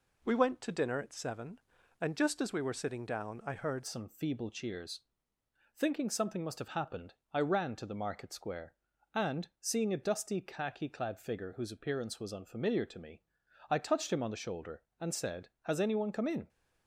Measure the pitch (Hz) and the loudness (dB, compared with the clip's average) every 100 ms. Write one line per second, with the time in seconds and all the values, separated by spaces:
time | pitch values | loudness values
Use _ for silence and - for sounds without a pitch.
0 | _ _ - 233 254 254 - 170 127 131 | _ _ 0 6 6 4 -4 2 2 2
1 | - - 131 113 131 220 _ _ _ _ | -2 -4 -4 -4 -6 -10 _ _ _ _
2 | 160 160 202 - 277 165 135 120 139 123 | -2 2 2 2 0 2 0 0 -2 -2
3 | 120 113 107 117 143 131 160 131 - 127 | -2 -2 -2 -4 -4 -2 0 -2 -4 -6
4 | 104 - 156 127 113 - 120 90 85 - | -6 -2 -2 0 -2 -4 -4 -4 -6 -10
5 | _ _ _ _ _ _ _ - 302 294 | _ _ _ _ _ _ _ 2 2 2
6 | 247 - 214 180 160 - 131 170 156 - | 0 2 0 0 -4 -4 -4 -2 -2 -4
7 | 87 - _ 147 147 196 160 113 104 104 | -8 -16 _ 2 4 4 2 -2 -4 0
8 | 104 92 - - 104 87 82 _ _ _ | 0 -2 -10 -6 -4 -4 -8 _ _ _
9 | _ 226 185 139 180 _ - 233 214 180 | _ 0 2 0 -4 _ -2 2 2 2
10 | - - - 196 - - 147 - 147 - | 2 0 0 -2 -2 -4 -4 -2 -6 -2
11 | 117 104 - 104 95 92 110 110 151 139 | -4 -2 -2 -2 -2 -4 -4 -2 -2 0
12 | 113 - 104 98 92 117 180 214 104 92 | -2 -4 -4 -6 -6 0 2 2 0 -6
13 | 78 85 _ _ _ - - 151 - 311 | -12 -14 _ _ _ -20 0 0 4 0
14 | - 160 113 104 - 87 80 78 _ _ | 2 2 2 -2 -4 -4 -6 -10 _ _
15 | 170 - 110 87 - _ - 160 214 214 | -4 -2 -2 -4 -8 _ -2 2 4 4
16 | 214 208 254 330 - _ _ _ | 2 2 2 0 -4 _ _ _